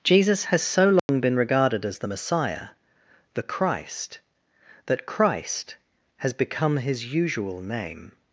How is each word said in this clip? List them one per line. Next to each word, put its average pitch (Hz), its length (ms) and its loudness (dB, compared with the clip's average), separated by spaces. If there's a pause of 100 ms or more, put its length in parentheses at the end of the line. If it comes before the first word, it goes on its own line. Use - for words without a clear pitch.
Jesus 196 420 4
has 170 180 2
so 190 260 4
long 156 320 4
been 127 140 2
regarded 123 500 2
as 101 140 -6
the - 80 -4
Messiah('"' 101 640 -2 (680)
the 113 80 -4
Christ'') - 800 -6 (680)
that'' 127 200 -2
Christ" - 680 -2 (440)
has 131 140 -2
become 147 440 0
his 123 360 -4
usual 120 480 -2
name. 92 520 -8 (200)